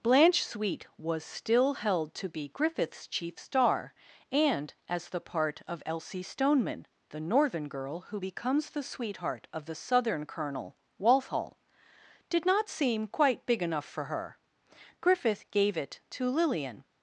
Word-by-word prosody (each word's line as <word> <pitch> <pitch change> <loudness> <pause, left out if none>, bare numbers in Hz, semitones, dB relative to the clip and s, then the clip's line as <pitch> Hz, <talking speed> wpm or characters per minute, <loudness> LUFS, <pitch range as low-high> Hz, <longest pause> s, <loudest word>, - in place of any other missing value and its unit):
Blanche 300 +9 +8
Sweet 210 -4 -3
was 160 0 -3
still 250 - +2
held 175 - 0
to 190 - -4
be 155 -4 -6
Griffith's 315 - -1
chief 170 -1 -4
star 260 -2 +2 0.4
and 275 - +2 0.2
as 175 0 -3
the 175 - -4
part 155 -2 -2
of 170 -2 -6
Elsie 165 +3 -5
Stoneman, 270 +5 +1 0.2
the 155 - -8
Northern 180 - +2
girl 140 +4 -6
who 205 +2 -7
becomes 250 +10 -1
the 295 -2 -4
sweetheart 200 - -5
of 160 -2 -6
the 160 0 -7
Southern 225 -5 +1
Colonel 150 -4 -6 0.2
(Walthall), 255 +6 +3 0.7
did 340 -1 +1
not 405 +3 +4
seem 230 - 0
quite 280 +1 +3
big 240 -5 +2
enough 160 -4 -1
for - - -6
her, - - -6 0.6
Griffith 345 - +2
gave 205 -3 +3
it 140 - -4
to 250 -1 -1
Lillian. 250 - 0
210 Hz, 150 wpm, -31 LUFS, 160-270 Hz, 0.7 s, Blanche